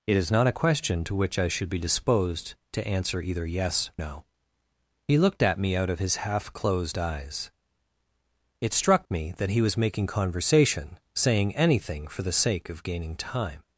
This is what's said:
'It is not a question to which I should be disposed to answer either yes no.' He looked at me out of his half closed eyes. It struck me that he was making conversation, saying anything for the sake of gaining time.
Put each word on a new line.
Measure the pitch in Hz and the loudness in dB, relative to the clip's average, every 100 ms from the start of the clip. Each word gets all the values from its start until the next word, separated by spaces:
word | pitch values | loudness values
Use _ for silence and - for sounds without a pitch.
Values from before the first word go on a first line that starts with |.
| - | 2
'It | 98 | 2
is | 87 | 4
not | 110 127 | 4 4
a | |
question | - 165 151 - 87 | 2 0 0 0 -2
to | 82 | 0
which | 98 95 - | 0 0 0
I | 87 | 0
should | - 92 | -2 -2
be | 92 | -2
disposed | 85 - - 113 90 82 - - _ | 0 0 2 2 2 -4 -8 -18 _
to | - - | -6 -2
answer | 95 92 92 | -2 0 -4
either | 87 85 | -4 -4
yes | 82 90 92 - - - | -2 -2 0 -2 -4 -6
no.' | 76 76 _ _ _ _ _ _ _ _ - | -10 -10 _ _ _ _ _ _ _ _ 0
He | 147 | 2
looked | 196 - | 2 2
at | 104 90 | 0 2
me | 95 90 | 0 2
out | 92 | 0
of | 85 | 0
his | 95 - | -2 -2
half | 107 104 - | -2 -4 -6
closed | - 104 92 85 92 | -4 -2 0 -2 -4
eyes. | 85 73 69 - - _ _ _ _ _ _ _ _ _ _ _ | -4 -4 -8 -10 -12 _ _ _ _ _ _ _ _ _ _ _
It | 117 | 0
struck | - - 190 - | 2 4 4 2
me | 87 80 - | -4 -4 -4
that | 98 | 0
he | 113 | 2
was | 110 113 | 2 2
making | 110 - 98 | 0 0 -2
conversation, | - 95 87 - 156 143 - 73 - _ | 0 0 0 4 6 4 2 -8 -16 _
saying | - 131 107 101 139 | 0 2 2 2 2
anything | 165 117 - 76 76 | 2 2 0 -8 -8
for | - | -6
the | 92 | -2
sake | - 123 92 - | 0 0 0 -6
of | 82 | -10
gaining | - 87 80 80 | -6 -6 -6 -8
time. | - 127 95 73 _ | -6 -4 -6 -8 _